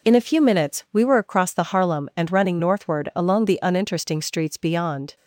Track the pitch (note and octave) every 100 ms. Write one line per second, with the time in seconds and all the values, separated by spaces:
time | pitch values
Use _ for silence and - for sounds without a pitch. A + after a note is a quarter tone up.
0 | A3+ A#3+ - D#4 C#4 F#3+ C#3+ - _ G#3
1 | B3 B3+ - G3 F3+ - E3 F#3+ F3+ D3+
2 | C#3+ - E3 F#3+ F#3+ F3 E3+ G3 - D3+
3 | C#3 - F3 G3+ G#3 F3+ F3+ F3+ G#3 E3
4 | - D#3 - - D#3 - E3 E3+ E3+ C#3
5 | C#3 -